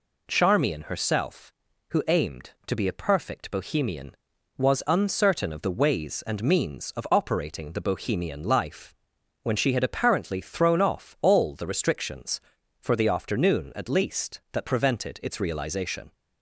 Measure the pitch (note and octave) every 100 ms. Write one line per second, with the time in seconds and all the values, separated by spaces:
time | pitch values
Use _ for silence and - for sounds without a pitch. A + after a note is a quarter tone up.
0 | _ _ - - F3+ G3+ A#2+ D2+ D2+ F2+
1 | - D3+ C#2+ - - _ _ _ _ C#3+
2 | - F3 G2 C2 - _ - A2 F#2+ -
3 | - G3+ - - - G2 - D#3 B2 D2+
4 | C2+ - _ _ _ - C3 C3+ - F3+
5 | G3+ - G3+ F3 F2 D#2+ G2 F2+ D3+ G2+
6 | D2+ - - G#2+ A#2 F3+ F2 C2 - -
7 | - G3 - G2 D2+ - D2+ F2 G2 F#2+
8 | - F#2+ E2+ D2 F2+ B2+ D#2+ - - _
9 | _ _ _ _ A2+ G#2+ C#3 B2+ B2 -
10 | B3 E3 F#2 F#2+ - - E3+ E3+ F#3+ -
11 | - - F3+ G3 E2+ C#2+ F2 - - -
12 | - C2+ - - _ _ _ _ - A2+
13 | G#2+ F2+ - G#2+ F#3 A#2+ C2+ - G#2 E3
14 | - - - - _ B2 - B2 C3 A#2+
15 | D#2 - - - F2+ D#2 D#2 F#2+ F2+ -
16 | - _ _ _